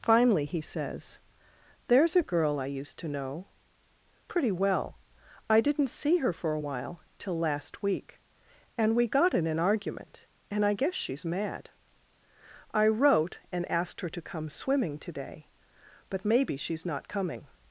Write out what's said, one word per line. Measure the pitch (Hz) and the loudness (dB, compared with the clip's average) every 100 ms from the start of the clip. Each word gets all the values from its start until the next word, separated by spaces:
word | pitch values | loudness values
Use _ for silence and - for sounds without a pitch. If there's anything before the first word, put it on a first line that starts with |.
Finally | - 226 247 185 | 6 6 6 4
he | 147 170 | 0 -4
says, | - 165 143 156 - - _ _ _ _ _ _ - | -4 -6 -6 -6 -10 -16 _ _ _ _ _ _ 2
"There's | 254 330 | 4 6
a | 370 | 2
girl | - 175 151 147 | 2 2 2 0
I | |
used | 135 139 143 - | -2 -4 -6 -8
to | 160 | -4
know | 143 135 147 190 _ _ _ _ _ _ _ - | -4 -4 -6 -10 _ _ _ _ _ _ _ -4
pretty | 349 254 | 0 0
well. | 180 196 170 - - _ - - - - | 2 2 0 -2 -10 _ -20 -20 -20 2
I | 220 | 4
didn't | 226 294 269 | 4 0 0
see | - 285 339 | 0 0 2
her | 262 | 2
for | - 160 | 0 -2
a | 156 | -2
while | 147 131 131 160 _ _ | -2 -4 -6 -10 _ _
till | - 165 | -6 -2
last | 165 147 - - | 0 -2 -4 -4
week, | 202 180 - - _ _ _ - _ - | -2 -2 -6 -20 _ _ _ -20 _ 0
and | 220 | 2
we | 226 233 | 2 2
got | 277 349 | 2 2
in | 220 160 | 2 0
an | 160 | 0
argument, | 175 214 165 - - - - _ _ | 2 0 -2 -8 -14 -20 -20 _ _
and | 208 | 0
I | 208 | 0
guess | 202 294 | 2 -2
she's | - - 139 | -2 -6 -6
mad. | 170 175 208 87 - _ _ _ _ _ _ _ - - - | -4 -4 -4 -8 -12 _ _ _ _ _ _ _ -20 -20 -4
I | 214 214 | 2 2
wrote | 214 285 185 165 - - | 4 4 4 2 -6 -6
and | 180 175 | -4 0
asked | 170 175 - | -2 -2 -6
her | 170 | -6
to | 165 | -6
come | - 165 156 | -8 -6 -6
swimming | - - 277 180 147 | -6 0 0 0 -4
today, | - 156 135 - - _ _ _ - - _ | -8 -8 -8 -12 -18 _ _ _ -20 -20 _
but | 190 | -4
maybe | 208 240 262 139 | 2 2 2 -2
she's | - 160 | -4 -4
not | 175 151 - | -2 -6 -4
coming." | 202 185 117 - _ _ | -4 -4 -6 -12 _ _